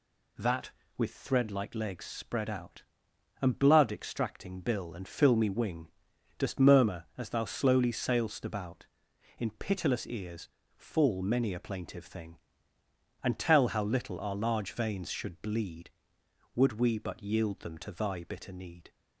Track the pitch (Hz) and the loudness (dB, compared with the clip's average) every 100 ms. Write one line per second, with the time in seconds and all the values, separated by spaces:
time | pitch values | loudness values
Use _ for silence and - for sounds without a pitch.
0 | _ _ _ - 107 127 - _ _ - | _ _ _ -4 -2 -2 -6 _ _ -4
1 | 117 - - 131 113 98 101 113 107 92 | -4 -4 0 0 2 -4 -4 -4 -4 -6
2 | - - - 117 107 98 87 - _ _ | -12 -14 -4 -4 -2 -6 -8 -20 _ _
3 | _ _ _ _ 131 110 139 156 120 98 | _ _ _ _ 0 4 6 6 6 -2
4 | - - 95 - 90 92 104 104 87 85 | -8 -4 -6 -6 -10 -6 -2 -2 -4 -10
5 | 95 - 143 117 107 101 110 82 80 _ | -12 4 6 6 2 0 -2 -4 -12 _
6 | _ _ _ _ 131 - 135 139 113 87 | _ _ _ _ -4 6 8 8 6 0
7 | - - 113 117 110 - 135 127 123 113 | -12 -12 -4 -4 -4 0 4 4 2 -2
8 | - 123 113 - 107 104 87 85 - _ | 0 0 0 -6 -8 -6 -8 -14 -20 _
9 | _ _ _ - 117 - - 196 147 123 | _ _ _ -4 -4 -4 -2 0 2 0
10 | - 113 90 85 - _ _ _ - - | -2 -8 -8 -10 -14 _ _ _ -4 2
11 | 143 95 95 120 117 87 - 95 87 90 | 4 2 0 0 0 -4 -6 -8 -6 -10
12 | - 90 82 82 _ _ _ _ _ _ | -12 -12 -12 -16 _ _ _ _ _ _
13 | _ _ 127 117 - 156 123 110 104 120 | _ _ -2 0 4 6 6 0 0 -2
14 | - 92 101 98 113 113 101 - 110 98 | -2 -6 -4 -2 -2 -2 -4 -4 -4 -4
15 | 92 - 101 87 107 110 98 82 - _ | -6 -8 -8 -8 -4 -2 -4 -8 -16 _
16 | _ _ _ _ _ 117 131 110 120 110 | _ _ _ _ _ 0 0 2 0 0
17 | - 92 101 110 110 98 87 82 - 87 | -6 -8 -2 0 0 -2 -8 -8 -10 -4
18 | 107 92 85 90 - 92 92 87 - _ | -4 -4 -8 -10 -10 -12 -12 -14 -20 _
19 | _ _ | _ _